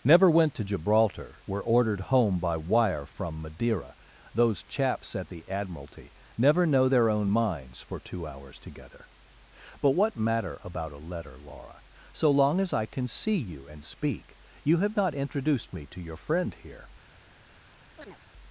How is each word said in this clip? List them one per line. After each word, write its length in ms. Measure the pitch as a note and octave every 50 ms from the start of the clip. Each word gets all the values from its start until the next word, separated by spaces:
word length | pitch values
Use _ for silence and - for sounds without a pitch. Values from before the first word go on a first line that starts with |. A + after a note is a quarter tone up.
| _
"Never 280 | B2+ D#3 F3 F#3+ F3+
went 240 | D#3 E3 D#3+ D#3 -
to 80 | - G#2
Gibraltar. 800 | F#2+ G2+ E2+ D#2+ G2+ G#2+ A2 A2+ G#2 - - C#2 - - - -
Were 180 | - F#2+ G2+ -
ordered 460 | A#2 A2+ B2 A#2+ A2 G#2 F#2 F2 -
home 300 | B2+ B2+ A#2+ G#2 F#2+ F2
by 180 | F2 E2+ E2
wire 480 | D#2+ D#2 E2+ G#2+ A#2+ A#2 G2+ E2 D2+ C#2+
from 340 | - - - G2 E2 D#2+ D#2+
Madeira. 560 | D#2+ D#2+ D#2 - A#2 A#2+ A2 E2 B1+ C2 - - - - - - - - -
Those 300 | A2 A#2+ A#2 G#2 - -
chaps 520 | - - - C3+ C3 A#2 - - - -
at 120 | G2+ F2+
the 200 | - F#2 E2 D#2
Admiralty 640 | - F#2+ G2 G#2 F#2 F2 C#2+ C#2 - - C#2 B1+ - - - - - -
never 280 | - A#2+ C#3 D3+ F3 F3+
know 240 | E3 C#3+ C3 C3 C3
their 200 | C3+ B2 A#2 A2+
own 220 | G#2+ G#2+ G#2 G2
minds 520 | G2+ A2+ A#2 G#2 E2+ C#2+ C2 B1+ B1+ -
for 180 | - - F#2+ D#2+
two 260 | - - F#2+ F2+ E2
hours 320 | D2+ C#2 C#2 C#2 C2+ C#2+
together. 520 | - - F2 D2 C2+ B1+ C2 - - - - - - - - - - - _ - - - - - -
But 100 | - C#3
what 240 | C#3 E3+ G3+ A3 -
matter 440 | A#2 A2 A2+ A2+ A2+ G#2 E2+ C#2+ - -
about 300 | E2+ E2+ F2 D#2+ D#2 D2
a 140 | D2 D#2
letter, 300 | E2+ F2+ E2+ D#2 C#2+ C2
Laura, 440 | C#2 C#2+ C#2 C2+ B1+ A#1+ A1+ - - - - - - - - -
so 180 | - D#3+ D3+
long 300 | C#3+ C#3 C3+ C#3 D#3+ F#3
as 100 | F#3+ F3
I 140 | - A#2 A2
can 220 | - - C#3 B2+
see 280 | A#2+ - - - A3 A3
you 320 | F3+ A#2+ F#2 D#2+ C#2 C2+
and 160 | C#2+ D#2 D2+ -
speak? 540 | - - - - D3 G#2+ D2+ - - - - - - - - -
You 140 | D3 E3+
have 180 | E3 F#3+ G#3 A3
not 180 | G#3+ G3 E3+ C3
introduced 600 | C#3+ C#3 D3 - C#3+ C3 D3+ D3 B2 - - -
me 120 | E2 D2
to 120 | - - F#2
your 180 | F2 E2 D#2+
friend 360 | D#2 - - D3+ F3+ F3+ A#2+ -
here." 360 | - - D2 B1+ A#1+ - - - - - - - - - - - - - - - - - - - - - - - - D4 G#3 E3 - - - - - - -